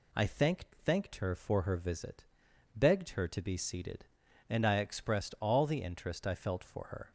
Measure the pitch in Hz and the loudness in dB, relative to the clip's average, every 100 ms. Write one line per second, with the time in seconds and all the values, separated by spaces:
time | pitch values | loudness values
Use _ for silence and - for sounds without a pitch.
0 | _ - 104 - 147 180 - _ - 185 | _ 0 0 2 2 2 -8 _ 0 0
1 | - - 92 90 - 101 90 87 87 82 | 0 -4 -2 -2 2 2 2 0 -2 -4
2 | - - - _ _ _ _ 110 139 190 | -6 -14 -20 _ _ _ _ 4 4 4
3 | 175 - 87 - 92 90 - 90 87 - | 0 -2 -2 -2 -4 -4 -4 -6 -8 -10
4 | - _ _ - _ 113 110 101 104 - | -14 _ _ -20 _ 2 4 4 0 -6
5 | - 104 - - 107 127 151 147 87 87 | -2 -2 -2 -4 2 2 2 -2 -4 -6
6 | 87 85 98 90 104 90 - - 87 - | -6 -4 -4 -4 -4 -4 -6 -12 -10 -12
7 | - | -12